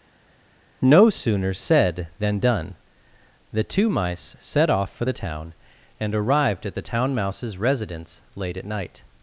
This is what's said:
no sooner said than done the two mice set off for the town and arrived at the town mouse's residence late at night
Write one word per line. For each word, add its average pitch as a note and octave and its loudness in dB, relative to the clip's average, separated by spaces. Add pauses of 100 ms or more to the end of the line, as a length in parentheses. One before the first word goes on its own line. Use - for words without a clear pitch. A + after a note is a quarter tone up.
(800)
no E3+ 8
sooner F#2+ 0
said F#2 2 (100)
than G#2 0
done F2+ 0 (760)
the A2 0
two G#3 0
mice F#2 -2
set D#3 0
off G2 0
for A#2+ -4
the B2+ -2
town E2 -8 (460)
and G#2 -2
arrived A2 0
at G2 -6
the G2 -6
town B2 -2
mouse's G2 -4
residence F#2+ -4 (120)
late F#2 -6
at - -10
night G2+ -8 (200)